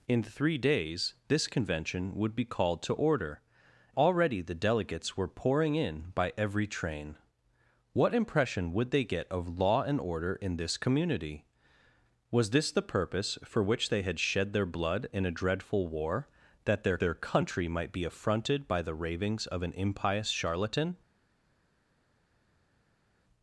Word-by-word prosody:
In 120 -2 +3
three 140 +9 0
days 105 - +1
this 145 +3 +3
convention 90 - -2
would 110 +2 -1
be 125 0 0
called 85 -7 0
to - - 0
order, 145 - +1 0.5
already 170 - +4
the 90 0 -7
delegates 90 -4 0
were 95 -1 -1
pouring 150 +4 +2
in 90 - -2
by 90 -1 +1
every 105 0 0
train. 75 -6 -6 0.8
What - - +4
impression 130 - +1
would 120 +5 0
they 140 -3 +4
get 90 -5 -4
of 90 -1 -5
law 95 - +4
and 140 -2 0
order 85 +1 -2
in 95 -4 -4
this 85 0 -1
community? 125 - 0 0.9
Was 120 -3 +3
this 150 +2 +4
the 200 +6 +2
purpose 100 - -1
for 110 - +1
which 115 +5 +2
they 100 - +1
had 90 -4 -3
shed 100 +1 +2
their 100 -2 +2
blood 85 -1 -2
in 95 -2 -1
a 90 - 0
dreadful 95 +2 -1
war 80 -1 -3 0.4
that - - +2
their - - +2
their - - +1
country 90 -3 0
might 85 0 -3
be 90 -2 -3
affronted 115 - 0
by 90 -7 0
the 80 -1 -5
ravings 85 +7 -2
of 90 -1 -5
an 85 -1 -3
impious 100 +2 -1
charlatan? 110 - 0
100 Hz, 155 wpm, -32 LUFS, 85-120 Hz, 0.9 s, already